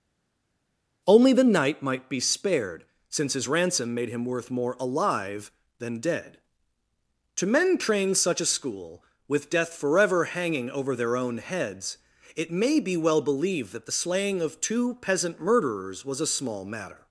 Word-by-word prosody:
Only 235 Hz, +7 st, +9 dB
the 260 Hz, +1 st, +6 dB
knight 160 Hz, -, +3 dB
might 130 Hz, -1 st, -4 dB
be 130 Hz, -2 st, -4 dB
spared, 205 Hz, -, 0 dB, 0.2 s
since 145 Hz, -4 st, -1 dB
his 130 Hz, -3 st, -3 dB
ransom 160 Hz, -6 st, +1 dB
made 120 Hz, 0 st, -3 dB
him 120 Hz, +2 st, -6 dB
worth 125 Hz, -1 st, -6 dB
more 125 Hz, 0 st, -4 dB
alive 105 Hz, -5 st, -2 dB, 0.3 s
than 120 Hz, -1 st, -7 dB
dead. 170 Hz, +7 st, -4 dB, 1.0 s
To -, -, 0 dB
men 360 Hz, -1 st, +4 dB
trained 195 Hz, -5 st, +1 dB
such 175 Hz, -2 st, +3 dB
a 170 Hz, -, -2 dB
school, 95 Hz, -, -2 dB, 0.2 s
with 145 Hz, +1 st, -2 dB
death 165 Hz, -1 st, +1 dB
forever 165 Hz, +3 st, +3 dB
hanging 160 Hz, -8 st, -3 dB
over 135 Hz, 0 st, -3 dB
their 120 Hz, 0 st, -1 dB
own 125 Hz, -2 st, -3 dB
heads, 105 Hz, -, -6 dB, 0.4 s
it 160 Hz, +1 st, -5 dB
may 240 Hz, -, +2 dB
be 185 Hz, -10 st, -1 dB
well 160 Hz, -1 st, +3 dB
believed 150 Hz, +6 st, -2 dB
that -, -, -12 dB
the -, -, -9 dB
slaying 190 Hz, +2 st, 0 dB
of 155 Hz, -3 st, -4 dB
two 240 Hz, +2 st, -1 dB
peasant 180 Hz, -4 st, -1 dB
murderers 105 Hz, -, 0 dB
was 135 Hz, +1 st, -6 dB
a 155 Hz, -, -1 dB
small 115 Hz, -11 st, -2 dB
matter. 105 Hz, +2 st, -11 dB
150 Hz, 160 wpm, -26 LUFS, 125-185 Hz, 1.0 s, Only